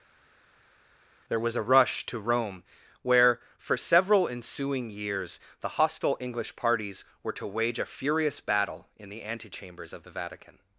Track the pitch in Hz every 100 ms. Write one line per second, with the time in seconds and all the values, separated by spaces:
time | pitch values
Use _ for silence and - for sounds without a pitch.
0 | _ _ _ _ _ _ _ _ _ _
1 | _ _ _ 113 117 113 107 131 123 -
2 | - 117 104 120 110 92 _ - - _
3 | 123 123 123 120 _ _ - 135 - 170
4 | 185 202 165 123 - - 139 135 117 104
5 | 104 98 90 - - - 98 - 156 -
6 | 151 139 127 117 107 - 117 117 104 95
7 | - _ 110 - 107 104 117 120 101 -
8 | 135 160 156 - - 104 101 80 - -
9 | 98 107 104 113 107 - 92 87 82 90
10 | 87 87 87 92 - 76 _